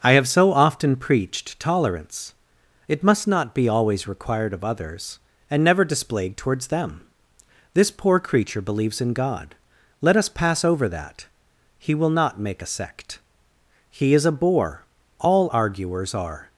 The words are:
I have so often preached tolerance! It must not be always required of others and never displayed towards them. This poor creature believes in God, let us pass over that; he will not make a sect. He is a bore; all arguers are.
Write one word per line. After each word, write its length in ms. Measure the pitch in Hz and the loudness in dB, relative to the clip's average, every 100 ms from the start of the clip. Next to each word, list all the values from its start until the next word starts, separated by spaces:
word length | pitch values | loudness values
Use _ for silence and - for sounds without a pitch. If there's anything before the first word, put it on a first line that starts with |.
I 100 | 123 | 6
have 140 | 139 127 | 4 4
so 240 | 180 190 | 4 4
often 440 | 143 151 - 147 | 6 4 2 -2
preached 640 | 131 - 131 92 - - - | 0 2 2 2 -10 -14 -8
tolerance! 720 | 156 180 135 85 78 - - _ _ _ _ _ - | -2 0 0 -2 -10 -16 -16 _ _ _ _ _ -6
It 160 | 147 | 0
must 240 | 190 208 - | 2 2 2
not 260 | 185 120 | 0 0
be 140 | 135 120 | 0 2
always 400 | 110 110 98 101 | 2 2 0 -4
required 460 | 95 - 110 110 | -10 -6 -4 -4
of 100 | 95 | -4
others 560 | 104 113 78 87 - - _ _ _ | -6 -6 -8 -12 -14 -16 _ _ _
and 120 | 147 | 2
never 200 | 160 185 | 4 4
displayed 540 | 170 147 - 110 92 104 | 2 -2 -4 -4 -4 -4
towards 320 | 131 131 - | -4 -4 -4
them. 380 | 160 123 78 _ _ _ _ _ _ _ | -4 -4 -10 _ _ _ _ _ _ _
This 180 | 170 202 | 2 2
poor 280 | - 196 185 | 0 2 2
creature 420 | - 127 101 110 | 2 0 0 -6
believes 400 | 98 104 110 - | -4 -2 -4 -2
in 120 | 120 | -4
God, 420 | 120 135 98 73 - _ _ _ _ | -2 -4 -6 -12 -20 _ _ _ _
let 140 | 160 | 2
us 140 | 208 196 | 2 0
pass 340 | - 170 160 | -2 -2 0
over 240 | 170 160 113 | 0 0 -2
that; 380 | 82 73 - - _ _ _ _ _ | -4 -12 -18 -20 _ _ _ _ _
he 180 | - | -4
will 140 | 151 160 | 0 0
not 300 | 165 151 98 | 2 0 -2
make 240 | 104 92 | -8 -8
a 60 | 95 | -10
sect. 540 | - 95 - - - _ _ _ _ _ _ _ | -10 -10 -14 -18 -20 _ _ _ _ _ _ _
He 240 | - 139 | -2 4
is 140 | 147 156 | 4 2
a 40 | |
bore; 560 | 143 175 175 85 73 _ _ _ _ | 0 2 2 0 -6 _ _ _ _
all 300 | 170 190 180 | 2 2 2
arguers 640 | 117 107 98 92 92 95 | 0 0 -2 -6 -6 -4
are. 360 | 101 85 78 - | -6 -6 -10 -16